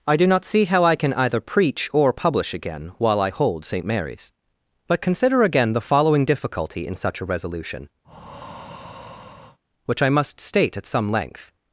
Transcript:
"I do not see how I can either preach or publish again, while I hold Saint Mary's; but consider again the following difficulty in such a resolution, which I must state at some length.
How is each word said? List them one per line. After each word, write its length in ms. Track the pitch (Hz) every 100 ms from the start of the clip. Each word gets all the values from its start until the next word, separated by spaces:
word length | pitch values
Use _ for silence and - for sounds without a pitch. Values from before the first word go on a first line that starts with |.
| -
"I 100 | 151
do 80 |
not 200 | 180 185
see 200 | - 214
how 180 | 190 185
I 120 | 170
can 180 | 160 143
either 260 | 131 127 117
preach 500 | - - 170 - -
or 200 | 151 139
publish 400 | - 175 123 85
again, 380 | 90 92 76 82 -
while 220 | 113 104
I 100 | 98
hold 360 | - 139 82
Saint 200 | - 95
Mary's; 460 | 95 110 76 60 - _ _ _ _ _ _
but 120 | 175
consider 440 | - 180 254 262
again 300 | 208 139 113
the 140 | 110 -
following 380 | 143 156 151
difficulty 640 | 135 139 113 - 80 - 85
in 80 |
such 260 | 92 101 -
a 40 |
resolution, 640 | 92 87 87 85 - 65 71 _ _ - - - - - - - - - - - - - - _ _ _
which 160 | - 120
I 80 | 135
must 320 | 147 139 -
state 380 | - 208 139 101
at 80 | -
some 240 | 123 104
length. 420 | 107 73 - - _ _